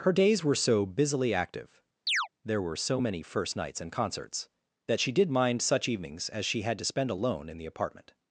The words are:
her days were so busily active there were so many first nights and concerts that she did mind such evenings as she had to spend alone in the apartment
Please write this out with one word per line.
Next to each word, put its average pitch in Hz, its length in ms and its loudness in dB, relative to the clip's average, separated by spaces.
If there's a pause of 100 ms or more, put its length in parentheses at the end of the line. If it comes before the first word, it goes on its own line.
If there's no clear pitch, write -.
her 185 100 4
days 190 320 6
were 143 120 4
so 107 320 4
busily 127 440 0
active 87 480 -4 (680)
there 107 160 0
were 82 140 -2
so 127 260 -2
many 101 220 -2
first - 340 -4
nights 78 240 -6
and 85 100 -8
concerts - 600 -6 (380)
that 113 120 2
she - 140 0
did 151 180 4
mind 127 320 2
such 131 280 0
evenings 87 400 -8
as 104 160 -6
she 113 160 -2
had 110 160 -2
to - 80 -8
spend 135 240 -2
alone 92 400 -4
in 82 80 -12
the 80 80 -10
apartment - 480 -6 (160)